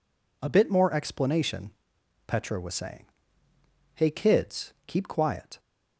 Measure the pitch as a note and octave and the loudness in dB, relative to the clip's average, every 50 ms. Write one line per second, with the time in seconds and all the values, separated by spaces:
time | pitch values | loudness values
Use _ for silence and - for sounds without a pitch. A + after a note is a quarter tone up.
0 | _ _ _ _ _ _ _ _ - - B2 F#3 A3+ D#4+ G3+ F#3 F#3 E3+ C#3+ D3 | _ _ _ _ _ _ _ _ -8 4 4 4 4 6 4 4 4 4 2 -2
1 | - - - - C#3 C3 D3+ E3+ D3 - - F#2 F#2+ G2+ - _ _ _ _ _ | -4 -6 -4 -2 0 0 0 0 -2 -2 -6 -8 -12 -14 -16 _ _ _ _ _
2 | _ _ _ _ _ - - A2 - - A2 F#2 F2 E2+ - - F#2 F#2+ - - | _ _ _ _ _ -2 -2 -2 -2 -4 -6 -6 -6 -6 -8 -8 -8 -8 -12 -16
3 | - _ _ _ _ _ _ _ _ _ _ _ _ _ _ _ _ _ _ - | -20 _ _ _ _ _ _ _ _ _ _ _ _ _ _ _ _ _ _ 0
4 | D#3+ D#3 D#3 - - A3 F#3+ - - - - - - - _ _ _ - - F#3+ | 0 0 0 2 2 4 4 4 2 -2 -10 -10 -10 -12 _ _ _ -4 -4 -4
5 | F#3+ - - - D#3 D3 G2 - - _ - - _ _ _ _ _ _ _ | -4 -2 -2 0 0 0 -2 -6 -10 _ -20 -20 _ _ _ _ _ _ _